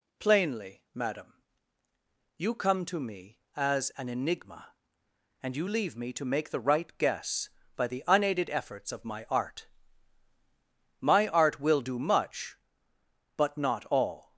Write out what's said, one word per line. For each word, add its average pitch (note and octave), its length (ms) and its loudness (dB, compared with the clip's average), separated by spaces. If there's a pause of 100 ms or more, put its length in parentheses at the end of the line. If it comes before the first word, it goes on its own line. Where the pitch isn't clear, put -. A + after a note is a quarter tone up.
(180)
'Plainly, C#3+ 640 2 (100)
madam, G#2+ 480 -6 (960)
you G3+ 160 -2
come F#3+ 320 0
to F3 140 -6
me G#2+ 400 -10 (160)
as C#3 420 0
an C3 120 -6
enigma, B2 640 -6 (680)
and C3 120 -6
you E3 120 -4
leave G3+ 320 -4
me A#2+ 160 -6
to C#3 120 -6
make C#3 260 0
the C3+ 100 -2
right D3 380 2
guess - 500 -2 (280)
by B2 100 2
the B2+ 200 -6
unaided F#3+ 420 2
efforts A2+ 420 -6
of A2+ 140 -10
my A2 200 -8
art. - 440 -2 (1300)
My F#3+ 280 4
art D#3 320 4
will D3 200 4
do B2 180 -4
much, D3 580 -2 (800)
but D3 200 0
not B2+ 300 -2
all. G#2 400 0 (100)